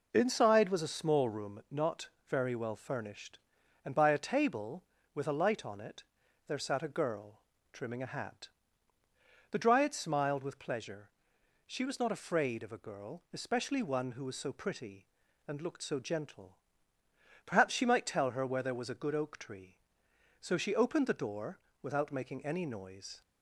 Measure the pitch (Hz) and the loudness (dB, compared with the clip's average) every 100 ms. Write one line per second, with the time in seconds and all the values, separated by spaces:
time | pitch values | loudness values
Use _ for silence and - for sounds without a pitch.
0 | _ 214 247 - 226 220 196 185 156 - | _ 4 4 6 8 8 6 2 -2 -2
1 | 160 151 123 107 101 101 - 143 160 - | 4 4 4 0 -8 -12 -10 -2 0 -2
2 | - _ _ 139 127 120 113 107 - 131 | -12 _ _ 0 0 0 -4 -6 -4 -4
3 | 107 98 - - _ _ _ _ - 139 | -4 -10 -16 -20 _ _ _ _ -2 4
4 | 151 147 - 262 294 110 107 170 _ _ | 6 4 2 2 2 -2 -6 -10 _ _
5 | _ 151 151 147 185 220 120 101 120 - | _ -6 -2 2 2 2 -6 -10 -12 -14
6 | - _ _ _ - 143 - 135 156 175 | -20 _ _ _ -8 -6 -2 -2 -2 -2
7 | 139 104 104 107 _ _ _ - 120 120 | -2 -2 -10 -20 _ _ _ -10 -8 -6
8 | 127 143 101 - - _ _ _ _ _ | -6 -6 -8 -12 -20 _ _ _ _ _
9 | _ _ _ - _ 196 233 247 294 - | _ _ _ -20 _ 2 6 6 4 -2
10 | 165 143 139 139 139 - - 120 107 101 | -2 2 2 0 -4 -8 -4 -4 -4 -14
11 | 104 _ _ _ _ _ _ - 254 254 | -18 _ _ _ _ _ _ -6 -6 -2
12 | 233 190 - 170 139 113 110 113 113 101 | -2 -2 0 0 2 -2 -8 -12 -12 -12
13 | 101 170 _ 151 - 240 - 277 185 131 | -12 -14 _ -12 -2 -2 0 -2 0 0
14 | 127 120 131 123 143 - 202 156 113 98 | 0 -6 -8 -6 -8 -4 -6 -6 -10 -14
15 | _ _ _ _ - 147 165 - - 143 | _ _ _ _ -10 -6 -6 -8 -4 -4
16 | - 165 147 - 92 _ _ _ _ _ | -2 -4 -4 -14 -20 _ _ _ _ _
17 | _ _ _ - - 185 208 - 240 247 | _ _ _ -20 4 6 6 4 4 4
18 | - 175 135 120 131 131 131 123 123 120 | 2 0 2 0 0 0 0 -4 -6 -4
19 | 151 151 151 - - 98 95 _ _ _ | -2 -2 -4 -8 -14 -14 -16 _ _ _
20 | _ _ _ _ - 175 - - - 320 | _ _ _ _ -2 -2 2 4 4 4
21 | 135 - 120 104 117 185 _ _ 175 143 | 0 0 -2 -4 -8 -10 _ _ -4 -2
22 | 147 139 123 135 147 175 165 110 95 98 | -2 -4 -6 -8 -4 -4 -4 -6 -10 -14
23 | - - _ _ | -16 -16 _ _